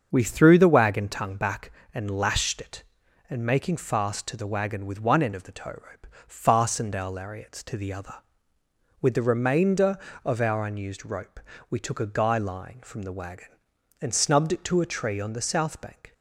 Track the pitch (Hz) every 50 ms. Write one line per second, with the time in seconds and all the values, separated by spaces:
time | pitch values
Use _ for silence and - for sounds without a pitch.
0 | _ _ - 135 117 - - - 156 160 175 180 190 175 151 127 113 107 101 113
1 | 101 101 - - 107 95 95 101 107 98 101 - - - - - - _ - 131
2 | 107 101 98 98 98 104 - - - - - - - _ - - - _ _ _
3 | _ _ _ _ _ _ 143 120 117 117 127 139 - - 175 - - - - 110
4 | 101 101 104 - - - - 107 107 101 107 101 104 104 110 98 98 98 98 104
5 | 110 117 131 160 151 110 98 92 - - - - - - - - - - - _
6 | - - - - - _ - - - - 113 113 117 113 - - 120 104 98 95
7 | 92 95 95 92 95 101 107 107 - _ - - - - - 104 101 98 95 98
8 | 98 - - - _ _ _ _ _ _ _ _ _ _ _ _ _ _ _ _
9 | - 131 117 135 117 123 117 120 123 127 135 160 190 196 190 180 196 196 196 185
10 | - - - - _ 151 123 107 120 110 107 107 107 104 104 104 101 98 95 -
11 | - 104 107 90 104 _ _ - - - - - - _ - 117 - - 127 -
12 | 113 104 104 123 107 113 117 113 104 95 90 92 90 82 - - - - - 113
13 | 95 95 92 95 90 87 90 - - - _ _ _ _ _ _ _ _ _ _
14 | - 123 - - - - 147 143 156 156 180 - - - 180 175 165 - - -
15 | - 113 101 101 101 107 110 120 - - - 165 156 156 - - - - - _
16 | - - _ _